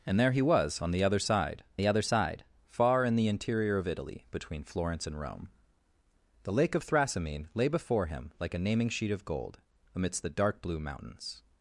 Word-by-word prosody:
And 95 +2 +2
there 130 +2 +6
he 135 +1 +3
was 165 +5 +4
on 85 - -2
the 90 +2 +1
other 100 +1 +4
side - - +1
the 100 +2 +1
other 105 +1 +4
side, 105 - +1 0.2
far 125 +2 +4
in 115 -2 +3
the 110 -1 +4
interior 105 0 0
of 95 - -2
Italy - - -7
between 75 -2 -8
Florence 85 -1 -4
and 75 -2 -8
Rome. 75 -3 -9 0.9
The - - -5
lake 155 +5 +3
of 175 - +1
Thrasymene 85 - 0
lay 120 +5 +3
before 120 - 0
him 75 -6 -10
like - - -5
a 90 - -3
naming 110 +5 +1
sheet 110 -2 -2
of 100 -1 -3
gold, - - -6 0.4
amidst 90 0 -2
the - - -3
dark 100 +7 0
blue 85 -4 -5
mountains. 75 -3 -10
105 Hz, 200 wpm, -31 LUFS, 85-120 Hz, 0.9 s, there